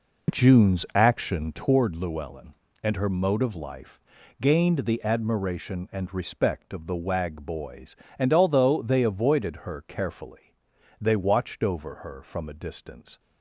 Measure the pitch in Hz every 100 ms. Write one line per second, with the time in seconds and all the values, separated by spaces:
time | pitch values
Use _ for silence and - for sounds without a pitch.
0 | _ _ - - 123 127 101 90 - 101
1 | 117 120 - 85 78 - - 135 113 82
2 | 87 78 71 65 76 - _ _ 107 92
3 | 101 92 95 107 123 92 71 67 - _
4 | _ - - _ 135 160 175 160 110 117
5 | 107 113 110 110 95 90 - 92 87 95
6 | 92 95 87 - 110 76 _ 90 80 90
7 | 87 92 87 76 73 80 69 62 78 -
8 | - - 127 156 185 143 127 151 117 131
9 | 117 98 120 151 98 78 - 76 - -
10 | 92 - 64 - _ _ _ _ _ _
11 | 107 110 95 110 - - 107 87 71 69
12 | 80 67 - 85 78 76 85 - - 62
13 | - - _ _